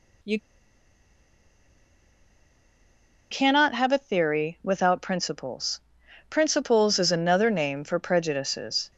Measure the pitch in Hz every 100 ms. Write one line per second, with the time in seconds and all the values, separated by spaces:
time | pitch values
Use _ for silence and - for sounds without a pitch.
0 | _ _ 208 214 _ _ _ _ _ _
1 | _ _ _ _ _ _ _ _ _ _
2 | _ _ _ _ _ _ _ _ _ _
3 | _ _ _ - 269 285 294 233 254 277
4 | _ 185 156 151 156 165 190 190 185 180
5 | - 180 - 151 131 - - - _ _
6 | _ - _ - 311 294 - 226 208 208
7 | 175 170 170 185 226 190 143 139 147 170
8 | - 175 165 139 139 - 110 - -